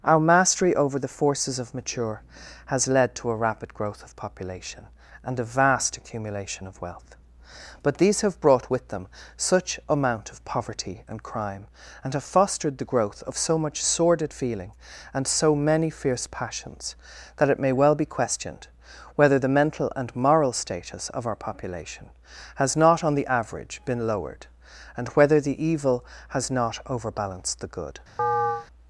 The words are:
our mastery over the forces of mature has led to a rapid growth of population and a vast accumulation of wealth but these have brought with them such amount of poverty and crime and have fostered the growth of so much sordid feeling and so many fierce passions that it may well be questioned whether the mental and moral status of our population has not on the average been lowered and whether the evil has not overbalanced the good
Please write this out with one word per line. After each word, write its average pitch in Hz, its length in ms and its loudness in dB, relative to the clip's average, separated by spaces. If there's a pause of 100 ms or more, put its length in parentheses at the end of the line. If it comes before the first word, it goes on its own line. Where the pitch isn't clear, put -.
our 156 160 6
mastery 175 560 4
over 139 220 2
the 131 100 -4
forces 139 520 -2
of 123 160 -10
mature 117 480 -6 (420)
has 131 220 -2
led 131 280 4
to - 140 -4
a 113 60 -2
rapid 110 400 -4
growth 104 280 -6
of - 120 -20
population 92 720 -12 (360)
and 123 160 -6
a 123 40 -2
vast 131 520 2
accumulation 101 720 -10
of 95 160 -16
wealth - 340 -14 (680)
but 143 160 0
these 202 220 4
have 202 200 -2
brought 135 260 6
with 127 200 -2
them 92 200 -8 (300)
such - 500 0
amount 131 440 0
of - 120 -20
poverty - 640 -8
and 110 140 -10
crime 104 460 -8 (360)
and 135 120 -6
have 139 80 -4
fostered 170 560 2
the 135 60 -4
growth 110 380 0
of - 140 -8
so 160 220 0
much 156 240 -4
sordid 170 500 2
feeling 107 400 -6 (420)
and 135 140 -2
so 156 260 2
many 156 380 2
fierce - 400 -4
passions - 640 -10 (400)
that 143 140 4
it 139 100 2
may 135 140 2
well 143 240 4
be 156 80 -2
questioned - 640 -6 (480)
whether 139 200 6
the 131 120 2
mental 143 480 2
and 123 180 -8
moral 135 380 4
status - 560 -8
of 117 180 -8
our 107 80 -4
population 90 720 -10 (480)
has 139 220 0
not 160 260 6
on 151 120 2
the 143 120 0
average 110 580 -4
been 120 220 -2
lowered 95 400 -6 (480)
and 120 140 -8
whether 147 320 6
the 139 200 -4
evil 143 440 0 (240)
has 131 200 -4
not 120 380 -2
overbalanced 107 720 -6
the 107 80 -10
good 76 320 -10 (920)